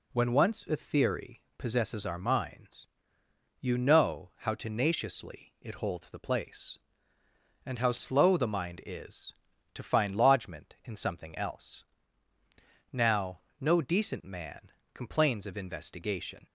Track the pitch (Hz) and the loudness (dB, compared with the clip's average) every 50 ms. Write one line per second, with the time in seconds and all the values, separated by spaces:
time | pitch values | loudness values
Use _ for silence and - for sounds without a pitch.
0 | _ _ - 120 120 120 120 135 165 202 226 - - - 160 - - - - 143 | _ _ 0 0 2 4 4 4 4 4 2 -4 -2 -2 -4 -4 -2 -2 2 2
1 | 131 104 90 78 - - 117 _ _ _ _ - - 120 110 123 110 - - 107 | 4 4 2 -2 -6 -12 -18 _ _ _ _ -6 -4 0 0 0 0 0 -2 -2
2 | - 95 87 87 92 113 131 117 90 - - - 104 - - - - _ _ _ | -2 -4 -4 -4 -2 0 0 0 -2 -6 -10 -18 -18 -18 -16 -18 -18 _ _ _
3 | _ _ _ _ _ _ _ _ _ _ _ _ - 123 123 123 123 135 151 160 | _ _ _ _ _ _ _ _ _ _ _ _ -2 0 0 2 4 6 6 6
4 | 131 87 78 76 87 - _ _ - 117 110 - - 110 107 110 131 160 170 - | 6 4 -2 -6 -10 -18 _ _ -4 -4 -4 -2 -4 -4 -2 0 0 0 0 -2
5 | - 95 - - - - - - - _ _ _ - 117 107 - - 104 90 87 | -4 0 0 -2 -2 -2 -12 -14 -18 _ _ _ -12 -12 -8 -4 -4 -4 -4 -4
6 | - - - 95 - - 127 113 - - - - - - - - _ _ _ _ | -8 -12 -14 -12 -4 -2 -2 -2 -2 -6 -12 -12 -12 -12 -12 -14 _ _ _ _
7 | _ _ _ _ _ _ _ _ _ _ _ _ _ 131 127 110 123 123 127 - | _ _ _ _ _ _ _ _ _ _ _ _ _ -8 -4 0 0 4 6 6
8 | - - 135 135 165 190 190 151 127 110 104 95 90 87 87 87 - - 90 82 | 4 6 6 6 6 6 6 4 2 0 0 -2 -4 -4 -8 -12 -10 -8 -8 -8
9 | 78 - - - - - - _ _ _ _ _ _ _ _ - 113 - - 117 | -10 -10 -8 -8 -8 -8 -10 _ _ _ _ _ _ _ _ -12 -2 2 2 2
10 | 104 98 95 104 117 135 135 127 - - 85 78 76 _ - _ _ - 110 - | 2 2 2 4 6 6 6 4 2 -8 -14 -14 -16 _ -20 _ _ -12 -6 -2
11 | - 98 85 - - 80 82 92 104 95 - - - - - - _ _ _ _ | -2 -2 -2 -4 -12 -12 -6 -6 -4 -6 -6 -6 -8 -10 -10 -10 _ _ _ _
12 | _ _ _ _ _ _ _ _ _ _ _ _ _ _ _ _ _ _ - 127 | _ _ _ _ _ _ _ _ _ _ _ _ _ _ _ _ _ _ -2 0
13 | 117 113 110 104 95 92 90 - _ _ _ _ 131 147 170 175 143 - 170 202 | 2 2 2 2 0 -4 -8 -12 _ _ _ _ 0 2 2 2 2 2 0 0
14 | 220 - - 101 - 95 98 90 82 76 - - - - _ _ _ _ _ - | 2 0 -2 -4 -8 -10 -10 -8 -8 -10 -12 -16 -20 -20 _ _ _ _ _ -12
15 | 123 - - - 156 147 120 104 95 101 90 101 92 90 87 78 - - - 87 | -12 -4 2 2 2 2 2 -2 -6 -6 -6 -6 -6 -6 -8 -8 -8 -10 -10 -6
16 | 85 104 101 90 - - - - - _ | -4 -4 -4 -2 -6 -10 -12 -14 -20 _